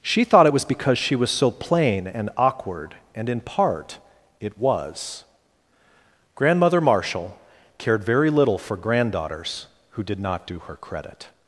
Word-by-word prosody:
She 230 Hz, -, +2 dB
thought 200 Hz, -9 st, +8 dB
it 150 Hz, -, +6 dB
was 140 Hz, -1 st, 0 dB
because 130 Hz, -1 st, 0 dB
she 140 Hz, -, 0 dB
was 125 Hz, -1 st, 0 dB
so 130 Hz, -4 st, +2 dB
plain 115 Hz, -, -1 dB
and 110 Hz, -2 st, -6 dB
awkward 130 Hz, +1 st, -2 dB, 0.2 s
and 110 Hz, +2 st, -7 dB
in 120 Hz, -1 st, -3 dB
part -, -, -2 dB, 0.4 s
it 105 Hz, -1 st, -10 dB
was. 135 Hz, +3 st, -3 dB, 1.1 s
Grandmother 175 Hz, +4 st, +3 dB
Marshall 155 Hz, -, 0 dB, 0.4 s
cared 110 Hz, -2 st, -1 dB
very 140 Hz, +7 st, +3 dB
little 145 Hz, -2 st, +3 dB
for 105 Hz, -, -8 dB
granddaughters 110 Hz, -5 st, -3 dB, 0.2 s
who -, -, -8 dB
did 100 Hz, -2 st, -7 dB
not 95 Hz, -2 st, -6 dB
do 90 Hz, -2 st, -11 dB
her -, -, -14 dB
credit. -, -, -13 dB
120 Hz, 150 wpm, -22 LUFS, 105-145 Hz, 1.1 s, thought